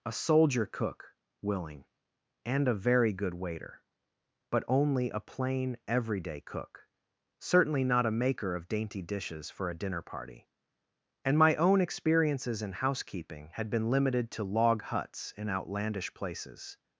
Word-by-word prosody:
A 115 - -5
soldier 145 -2 +4
cook, - - -6 0.3
willing, 85 -9 -4 0.6
and 135 +4 +1
a 125 - +4
very 115 +1 +3
good 95 -2 -3
waiter, 85 -2 -8 0.7
but - - +1
only 130 -1 +2
a 105 - -3
plain 130 +2 -3
everyday 105 -10 -2
cook; - - -11 0.5
certainly 155 -6 +4
not 125 -2 +3
a 110 0 0
maker 120 -7 0
of 90 -1 -8
dainty 105 -2 -3
dishes 85 -4 -6
for 95 -2 -4
a 85 - -5
dinner 90 0 -4
party. - - -12 0.7
And 135 +2 +3
my 160 0 +8
own 185 +4 +5
experiences 150 - +1
in 100 -2 -5
housekeeping 90 - -4
had 110 +3 -5
been 115 0 0
limited 125 -3 +2
to 110 - -4
log 110 +3 +3
huts - - -5
in 105 0 -5
outlandish 100 0 -3
places. - - -8
115 Hz, 145 wpm, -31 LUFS, 95-130 Hz, 0.7 s, my